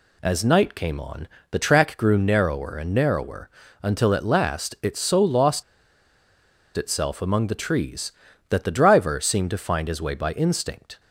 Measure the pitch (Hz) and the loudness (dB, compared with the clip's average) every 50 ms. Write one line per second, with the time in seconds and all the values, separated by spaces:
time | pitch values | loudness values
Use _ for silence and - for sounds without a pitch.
0 | _ _ _ _ - 90 90 82 101 120 160 190 - - - - 92 82 73 71 | _ _ _ _ -2 -2 -2 0 2 4 4 4 4 2 -2 -6 -4 -4 -4 -6
1 | 67 67 69 71 78 - - - _ _ - 90 - - 147 151 160 - - - | -8 -10 -10 -12 -12 -14 -16 -20 _ _ -4 -4 2 4 4 4 4 2 -2 0
2 | 113 107 104 101 98 101 104 107 95 82 71 69 69 67 - 76 78 87 92 120 | 2 4 4 4 4 4 4 2 2 2 -2 -4 -6 -8 -8 -8 -6 -2 0 0
3 | 147 147 107 78 - 67 53 - 90 _ _ - - - - _ - 101 104 - | 2 2 0 -2 -4 -6 -12 -16 -18 _ _ -20 -20 -20 -18 _ -2 -2 0 2
4 | 120 104 98 73 65 107 143 185 156 78 71 - - - - _ - 101 - - | 4 4 4 2 0 0 0 0 0 -2 -4 -6 -8 -10 -10 _ -6 -6 -4 -4
5 | - - 185 185 202 175 127 123 135 147 139 - _ _ _ _ _ _ _ _ | -2 0 2 2 2 4 4 4 2 2 2 -2 _ _ _ _ _ _ _ _
6 | _ _ _ _ _ _ _ _ _ _ _ _ _ _ _ - - - - - | _ _ _ _ _ _ _ _ _ _ _ _ _ _ _ -8 -6 -4 -4 -2
7 | 76 71 71 - 92 92 101 110 113 101 110 - - - 165 135 73 65 - - | -2 -4 -4 -4 -2 0 0 0 0 -2 -4 -6 -4 -2 -2 -2 -2 -4 -8 -12
8 | - - _ _ _ - _ _ _ _ 104 92 - 95 82 - 151 190 214 175 | -12 -12 _ _ _ -20 _ _ _ _ -2 -2 -2 -2 0 4 6 6 6 6
9 | 92 80 73 67 - - - 101 90 90 104 95 - - 90 80 80 82 82 80 | 4 0 -4 -2 -2 -2 0 0 0 -2 -4 -6 -4 -2 -2 -2 -2 -4 -4 -4
10 | 82 73 71 69 78 78 80 - 156 175 170 - - - - - _ - - _ | -4 -6 -4 -4 -4 -4 -2 0 0 0 0 -2 -4 -8 -10 -10 _ -20 -20 _
11 | _ _ | _ _